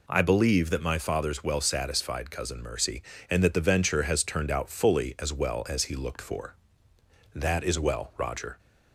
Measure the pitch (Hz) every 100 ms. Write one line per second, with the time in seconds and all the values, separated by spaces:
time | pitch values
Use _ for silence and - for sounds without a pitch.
0 | - 85 90 98 113 98 82 87 82 80
1 | - 78 76 71 78 73 - 71 67 -
2 | - 62 64 - 60 60 58 58 - -
3 | - - - 90 90 90 82 95 90 76
4 | 76 78 - 78 73 69 69 - 117 76
5 | 62 - 67 71 65 58 58 67 - 67
6 | 64 - - - - _ _ _ _ _
7 | _ _ _ 73 80 85 90 82 73 60
8 | 53 - 60 60 - - _ _ _